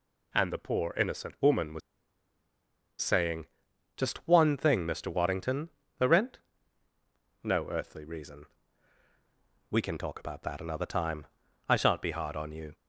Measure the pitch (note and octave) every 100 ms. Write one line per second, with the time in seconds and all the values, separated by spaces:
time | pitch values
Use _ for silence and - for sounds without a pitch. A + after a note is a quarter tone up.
0 | _ _ _ A2 F#2 F2 - G#2+ E2+ -
1 | G2+ - E2+ - C#3+ A#2 D#2 D#2 _ _
2 | _ _ _ _ _ _ _ _ _ -
3 | - F#2+ E2+ D#2+ D#2+ _ _ _ _ -
4 | C3 - - E3+ D#3 C#3+ D#3 A2 E2 D#2+
5 | - E2+ F2 F#2+ B2+ C3+ E3 _ _ _
6 | B2+ E3+ B3 - _ _ _ _ _ _
7 | _ _ _ _ A2+ F#2 D#2+ E2+ - D#2+
8 | D2+ D#2+ D2+ D2 D2 _ _ _ _ _
9 | _ _ _ _ _ _ _ A2+ - E2
10 | D#2 - - D2+ D#2 D2 E2 D#2 E2+ F#2
11 | E2 D#2 - _ _ _ - B2 A#2+ F2
12 | E2+ D#2+ D#2 D2+ D#2 D#2 D#2 -